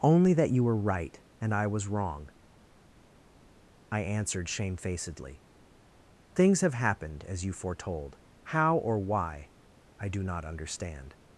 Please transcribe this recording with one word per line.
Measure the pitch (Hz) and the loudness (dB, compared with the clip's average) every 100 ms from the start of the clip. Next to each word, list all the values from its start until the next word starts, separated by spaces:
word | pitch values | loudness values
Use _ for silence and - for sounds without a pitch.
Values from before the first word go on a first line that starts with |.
"Only | 143 170 185 | 8 8 8
that | 170 151 | 6 4
you | 127 | 4
were | 120 | 4
right | 110 101 92 80 - - - | 2 2 0 -4 -12 -20 -6
and | 113 | -2
I | 104 104 | 0 0
was | 104 98 | -2 -2
wrong," | 104 95 73 71 - - - - - - - - - - - - - - - - | -2 -2 -4 -12 -20 -20 -20 -20 -20 -20 -20 -20 -20 -20 -20 -20 -20 -20 -20 -4
I | 107 | -4
answered | 92 104 104 95 85 | -2 -2 -2 -4 -6
shamefacedly. | - 98 92 98 87 - 71 65 69 - - - - - - - - _ | -4 -4 -4 -6 -6 -8 -12 -14 -16 -20 -20 -20 -20 -20 -20 -20 -20 _
"Things | - 185 190 | 4 4 6
have | 180 | 2
happened | 123 117 98 78 76 | 2 0 0 -6 -10
as | - 92 | -8 -6
you | 95 | -4
foretold, | 90 92 87 - 82 71 - - - | -4 -6 -6 -6 -6 -8 -16 -20 -20
how | - 160 160 165 | -4 0 2 2
or | - 110 | 2 0
why | 95 104 85 73 73 - - - - - | 0 -2 -2 -8 -16 -20 -20 -20 -20 -10
I | 101 | -6
do | 98 | -4
not | 92 87 78 | -4 -4 -6
understand." | 80 78 - 92 73 67 - - | -10 -10 -8 -8 -10 -16 -20 -20